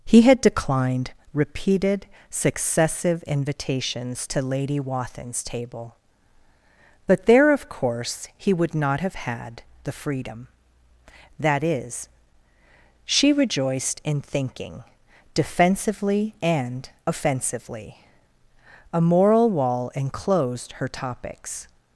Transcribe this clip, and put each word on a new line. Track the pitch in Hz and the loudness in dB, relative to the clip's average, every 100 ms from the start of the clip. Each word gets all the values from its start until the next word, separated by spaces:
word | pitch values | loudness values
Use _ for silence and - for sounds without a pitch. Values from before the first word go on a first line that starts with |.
He | - 226 | 8 8
had | 233 262 | 10 6
declined | 208 - - 135 127 127 127 - - | 4 0 -2 0 0 -2 -4 -10 -8
repeated, | 143 147 - - 190 196 202 - - _ | -2 -2 -2 0 0 0 -2 -6 -20 _
successive | - 151 - - - 160 - 180 170 | -2 -2 -2 -2 2 2 2 -2 -2
invitations | - 143 139 143 - 131 - 120 123 123 - | -2 -2 -2 -6 -4 -4 -4 -6 -8 -8 -4
to | 147 | -4
Lady | 131 135 139 143 | -2 -4 -2 -4
Wathin's | 131 131 120 - 123 120 | -4 -6 -6 -10 -10 -8
table. | - 120 120 117 117 _ _ _ _ _ _ _ _ _ _ _ - | -8 -10 -10 -12 -14 _ _ _ _ _ _ _ _ _ _ _ 0
But | 190 | 2
there | - 247 302 | 6 6 6
of | 285 - | 2 -2
course | - 123 117 120 - - | -4 -4 -2 -8 -10 -14
he | _ - | _ -2
would | 175 170 | 0 0
not | 156 143 143 | 0 -2 -2
have | 185 | -4
had | - - 120 120 117 - - | -6 -8 -8 -10 -16 -20 -12
'the | - | -12
freedom': | - 151 135 120 113 127 _ _ _ _ _ - - - - | -8 -6 -6 -8 -14 -18 _ _ _ _ _ -20 -20 -20 -4
that | 156 143 | 0 0
is, | 160 139 120 - - _ _ _ _ _ _ _ _ _ | 0 -2 -6 -12 -14 _ _ _ _ _ _ _ _ _
she | - - 285 | -2 2 4
rejoiced | 285 269 143 135 131 - - | 4 2 0 -2 -2 -4 -6
in | - 147 | -4 -4
thinking | - 143 131 - 95 85 - _ _ - _ | -4 -4 -4 -8 -12 -12 -18 _ _ -20 _
defensively | - 143 - 180 196 - 196 202 202 220 - | -2 -2 2 2 4 -2 -2 -2 0 -2 -2
and | 165 160 123 127 - _ - | -2 0 -2 -8 -12 _ -6
offensively, | 165 156 131 - 117 - 117 104 - _ _ _ _ _ _ - - - | -2 -2 -2 -4 -6 -10 -14 -14 -20 _ _ _ _ _ _ -20 -20 -4
a | 165 | 2
moral | 170 175 202 220 233 | 4 6 6 6 4
wall | 175 127 123 123 | 2 0 0 -4
enclosed | 139 135 - - 185 127 123 - | -4 -4 -4 0 0 0 -4 -12
her | - 175 | -8 -8
topics. | - 131 117 - - - - - _ _ | -6 -8 -8 -12 -12 -14 -14 -16 _ _